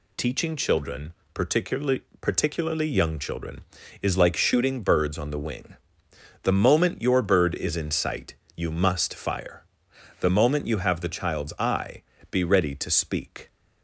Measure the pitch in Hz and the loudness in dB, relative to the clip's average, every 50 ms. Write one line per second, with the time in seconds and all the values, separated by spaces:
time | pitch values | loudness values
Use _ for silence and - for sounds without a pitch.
0 | _ _ _ - - 123 131 - - 160 160 143 - - 85 76 71 - 71 69 | _ _ _ -4 -4 -2 -2 -2 -4 -4 -4 -4 0 0 0 0 0 -4 -6 -6
1 | 73 80 - _ _ _ _ - 92 - - 120 - - 131 135 147 143 135 - | -8 -10 -12 _ _ _ _ -4 -4 0 0 -2 -2 0 -4 -2 0 -2 -2 -2
2 | _ _ - _ - - 98 - - 151 - - 160 160 160 160 156 156 135 95 | _ _ -20 _ -4 -2 0 0 0 0 -2 -2 -2 -2 -2 -2 -2 0 2 2
3 | 85 80 80 73 - - 64 - - - 55 - - _ - - - - - - | 2 2 0 -4 -4 -6 -6 -6 -8 -10 -12 -12 -18 _ -20 -20 -20 -20 -12 -2
4 | - 98 87 92 90 90 87 - - - - 247 123 135 135 127 95 - 87 78 | 0 0 4 6 4 4 4 2 0 2 2 2 2 0 -2 -2 2 2 2 2
5 | 78 73 73 78 73 73 73 73 73 78 62 53 - - - _ _ _ _ _ | 2 -2 -4 -6 -6 -6 -6 -6 -6 -6 -8 -10 -14 -18 -20 _ _ _ _ _
6 | _ _ _ - - - - - - 95 95 98 104 127 147 160 175 175 - 98 | _ _ _ -20 -20 -20 -20 -2 0 2 4 6 6 6 6 6 4 2 0 0
7 | 113 120 127 127 113 95 98 90 87 87 82 - - 98 82 85 76 78 80 - | 2 2 4 2 4 4 4 4 4 2 0 -2 -4 -4 -4 -4 -4 -4 -4 -4
8 | - 65 57 - 65 - - _ _ _ _ - 85 80 80 82 90 92 90 - | -4 -4 -6 -6 -10 -14 -20 _ _ _ _ -6 -6 -4 0 2 2 2 2 0
9 | - - - - - - - - - - - - _ _ _ _ _ _ _ - | -4 -6 -6 -6 -6 -4 -4 -4 -8 -12 -16 -18 _ _ _ _ _ _ _ -20
10 | - - - _ - 92 92 101 113 123 143 147 - - 110 92 90 98 87 82 | -20 -20 -8 _ 0 2 4 4 4 4 2 0 0 -2 -2 0 0 0 -2 0
11 | 85 85 - - - 87 80 76 73 76 - - 110 123 110 71 - - - - | -4 -6 -6 -4 -4 -2 -2 -2 -4 -6 -6 -4 -2 -2 -2 -2 -4 -8 -12 -18
12 | _ _ _ _ - _ - 95 87 85 98 95 85 71 69 67 - - - - | _ _ _ _ -18 _ -2 0 2 4 4 4 4 0 -6 -6 -4 -2 -2 -2
13 | - _ 98 80 - _ _ - - _ _ _ _ _ _ _ | -2 _ -4 -6 -6 _ _ -18 -18 _ _ _ _ _ _ _